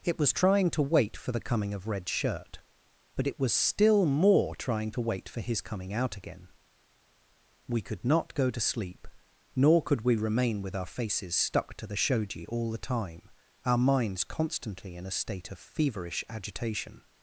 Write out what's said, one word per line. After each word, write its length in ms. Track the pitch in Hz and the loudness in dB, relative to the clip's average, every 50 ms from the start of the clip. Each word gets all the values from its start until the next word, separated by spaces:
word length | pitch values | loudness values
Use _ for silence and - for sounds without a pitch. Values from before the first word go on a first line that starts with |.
| - | -2
It 140 | 175 160 | -2 0
was 160 | - 151 139 - | 2 2 2 2
trying 380 | - - 190 196 202 190 170 | 4 4 4 6 4 4 2
to 100 | - 151 | 2 2
wait 340 | 143 139 160 151 113 101 - | 0 4 4 4 4 4 -2
for 160 | - - - | -6 -6 -2
the 120 | 113 117 - | -2 -2 0
coming 320 | - 123 110 101 101 101 | 0 0 0 0 -2 -4
of 120 | 98 92 | -4 -4
Red 220 | 110 104 98 92 - | -4 -4 -4 -4 -4
Shirt, 500 | - - - 127 98 82 87 - - - _ _ _ _ _ _ _ _ _ _ _ | -4 -2 -2 -2 -2 -4 -8 -12 -18 -18 _ _ _ _ _ _ _ _ _ _ _
but 120 | - 127 | -2 -2
it 120 | 139 - - | -2 0 0
was 140 | 135 117 - | 0 0 2
still 540 | - - - - - 208 220 214 208 190 | 2 0 0 4 4 6 6 6 6 4
more 480 | 151 135 147 175 202 196 139 95 80 82 | 4 4 6 6 8 8 6 4 2 -4
trying 360 | - - - 117 107 110 110 | -4 -2 -2 0 0 -2 -2
to 100 | - 123 | -2 -2
wait 280 | 117 117 101 95 - - | -2 0 -2 -2 -6 -8
for 120 | - 117 | -8 -6
his 200 | 85 - 117 - | -4 -2 -4 -4
coming 320 | - - 110 95 92 92 | -4 -6 -6 -6 -6 -4
out 240 | 101 113 127 127 - | -2 -2 -2 -2 -4
again. 320 | 104 - 85 82 87 92 - - _ _ _ _ _ _ _ _ _ _ _ _ _ _ _ _ _ _ _ _ _ _ | -8 -10 -12 -14 -14 -18 -20 -20 _ _ _ _ _ _ _ _ _ _ _ _ _ _ _ _ _ _ _ _ _ _
We 140 | - 120 117 | -4 -4 -4
could 240 | 104 - 110 - - | -4 -4 -8 -4 0
not 300 | 120 151 165 - - - | 2 2 2 0 -2 -2
go 140 | - 131 127 | 0 0 0
to 120 | 120 117 | 0 -2
sleep, 480 | - - - 120 101 90 90 - - - - - _ _ _ _ _ _ _ | -4 -4 -2 -4 -6 -6 -8 -12 -14 -14 -14 -16 _ _ _ _ _ _ _
nor 260 | 127 135 151 165 170 | 4 6 6 6 6
could 200 | - - 147 117 | 4 2 0 2
we 120 | 107 123 120 | 4 2 2
remain 480 | 107 107 107 107 123 127 120 107 101 | 2 2 0 2 2 2 0 0 -2
with 120 | 98 95 92 | -4 -4 -4
our 120 | 95 92 | -4 -6
faces 480 | - - - 120 104 - - 98 90 - | -6 -4 -6 -4 -2 -4 -6 -4 -4 -2
stuck 400 | - - - - 139 - - - | -2 -2 0 0 0 -2 -2 -12
to 120 | - - | -12 -8
the 100 | 95 104 | -6 -4
shoji 500 | 98 - - 131 113 107 98 - 85 85 | -2 0 2 2 0 0 -2 -6 -10 -8
all 240 | - 117 120 117 113 | -6 -4 -2 -2 -2
the 80 | 113 113 | -4 -6
time 520 | - - 127 117 104 87 82 85 - - - _ _ _ _ _ _ | -4 -2 -2 -2 -2 -4 -8 -14 -18 -20 -20 _ _ _ _ _ _
our 140 | 127 123 120 | 2 2 4
minds 440 | 123 135 139 131 120 107 92 92 | 4 4 4 4 2 0 -2 -4
constantly 720 | - _ - - 160 151 - - - 110 95 - - 95 87 | -6 _ -2 -2 -2 -2 -2 -6 -6 -6 -8 -6 -10 -10 -10
in 100 | 87 90 | -8 -8
a 60 | 95 | -6
state 400 | - - - - 104 92 - - | -6 -6 -4 -4 -6 -6 -6 -10
of 80 | 98 - | -12 -12
feverish 680 | - - _ - 156 139 110 101 87 87 - - - - | -14 -8 _ 0 0 2 2 -2 -6 -4 -6 -6 -6 -6
agitation. 720 | 113 110 - - - - 120 117 107 - - - - - _ _ _ _ | -10 -8 -8 -8 -6 -4 -4 -2 -2 -4 -6 -8 -14 -18 _ _ _ _